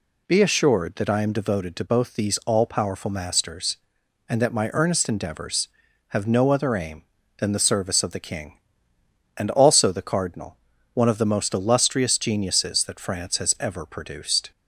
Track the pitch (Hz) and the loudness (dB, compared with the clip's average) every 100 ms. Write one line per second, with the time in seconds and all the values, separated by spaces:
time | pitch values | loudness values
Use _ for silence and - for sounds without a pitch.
0 | _ _ _ 185 202 - 151 104 85 - | _ _ _ 4 4 4 4 4 0 -4
1 | 104 104 107 107 101 101 90 - - 120 | 0 2 0 0 0 -2 -2 -8 0 0
2 | 123 - 104 - - 110 113 - 104 95 | 0 -2 -2 -2 0 2 2 0 -2 -4
3 | 107 98 90 - - 85 - - _ _ | -6 -6 -2 -2 -4 -8 -8 -8 _ _
4 | _ _ _ 117 117 117 110 - 170 170 | _ _ _ 0 0 0 -2 2 2 0
5 | - 104 87 76 - - - _ _ _ | -2 -2 -4 -8 -6 -6 -6 _ _ _
6 | _ - 107 117 135 139 139 107 78 78 | _ -4 2 4 4 2 0 -2 -4 -12
7 | _ _ _ _ 104 101 - 104 95 - | _ _ _ _ -2 0 2 0 0 -2
8 | 92 92 - 85 76 _ _ _ _ _ | -2 -8 -8 -10 -10 _ _ _ _ _
9 | _ _ _ - 104 - 135 - 104 92 | _ _ _ -6 -2 6 6 6 2 -2
10 | - 101 92 78 - _ _ _ _ - | -4 -4 -4 -8 -16 _ _ _ _ 2
11 | 117 107 107 104 - 98 101 123 - 135 | 2 2 0 0 -2 -4 2 2 2 0
12 | 123 - - 107 95 - 90 - - - | 0 0 0 -2 0 -2 0 -4 -4 -6
13 | - 90 87 - - - 123 87 76 - | -6 -6 -4 -4 -2 -2 -4 -6 -10 -12
14 | - 76 - - - _ | -12 -12 -4 -4 -4 _